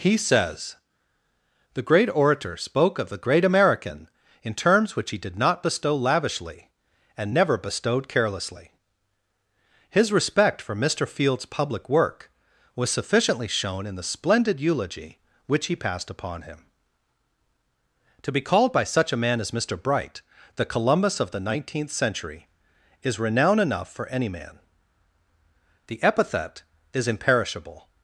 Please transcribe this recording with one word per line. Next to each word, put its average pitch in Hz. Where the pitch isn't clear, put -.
He 208
says: 95
"The 127
great 202
orator 143
spoke 180
of 101
the 98
great 156
American 180
in 113
terms 202
which -
he 104
did 92
not 147
bestow 151
lavishly, 123
and 107
never 151
bestowed 120
carelessly. 95
His 208
respect 202
for -
Mister 135
Field's 135
public 139
work 139
was 123
sufficiently 131
shown 95
in 101
the 90
splendid 202
eulogy 98
which -
he -
passed 90
upon 87
him. 78
To -
be 135
called 214
by 120
such -
a 120
man 120
as -
Mister 113
Bright 110
the -
Columbus 147
of 110
the 101
Nineteenth 143
Century 82
is 123
renown 131
enough 117
for -
any 127
man. 80
The 113
epithet -
is 127
imperishable. 107